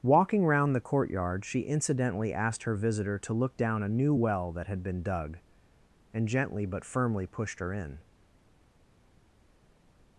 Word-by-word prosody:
Walking 180 - +6
round 145 -2 +5
the 125 - +1
courtyard 95 -8 -1
she 130 - -1
incidentally 125 -6 0
asked 110 +2 -1
her 115 - -1
visitor 105 -1 -1
to 110 +3 -4
look 130 +3 0
down 110 -3 0
a 100 - -2
new 135 +7 +3
well 100 -9 +1
that 85 +1 -7
had 100 -2 -5
been 90 -2 -5
dug, 85 -4 -4 0.7
and 115 0 0
gently 110 -3 0
but 100 0 -6
firmly 115 -8 0
pushed 110 -2 -6
her 90 +1 -4
in. 80 -8 -8
110 Hz, 155 wpm, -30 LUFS, 95-130 Hz, 0.7 s, Walking